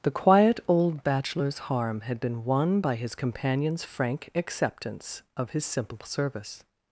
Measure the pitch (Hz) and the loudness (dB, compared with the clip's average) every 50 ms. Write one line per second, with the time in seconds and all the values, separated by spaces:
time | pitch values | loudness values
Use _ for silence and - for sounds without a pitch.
0 | - 143 135 - - 190 190 202 208 220 233 - - - 175 170 175 175 160 143 | 0 -2 -2 2 6 8 8 8 8 6 4 0 2 2 4 4 4 2 0 0
1 | - 143 135 135 135 - - 147 139 143 139 - - - 139 123 117 113 110 110 | 0 0 0 0 0 -2 -2 -2 -2 -2 -4 -6 -4 -2 0 0 0 0 -2 -4
2 | 107 120 123 113 - 120 117 117 113 123 131 135 151 175 196 202 180 147 123 110 | -4 -4 -4 -2 -2 -4 -4 -2 0 2 2 2 4 4 2 2 2 0 -2 -2
3 | 120 117 - - 139 123 110 - - 135 131 135 147 156 165 170 - - - - | -4 -6 -4 -2 -2 -2 -2 0 0 0 2 2 2 0 -2 -2 -6 -10 -2 -2
4 | 135 120 127 - - - _ 170 175 - - - 151 113 - - - 110 104 - | 0 0 0 -4 -8 -4 _ -4 -4 -4 -2 -2 -2 -2 -2 -6 -10 -10 -10 -10
5 | - - - - _ _ _ - 127 113 - 156 - - - 139 113 - 113 104 | -12 -14 -14 -14 _ _ _ -6 -6 -2 -4 -4 -4 -2 -4 -4 -4 -4 -10 -14
6 | - - - - 143 143 - 107 110 - - - - _ _ _ _ _ | -12 -8 -4 -2 -2 -2 -4 -8 -12 -12 -16 -18 -20 _ _ _ _ _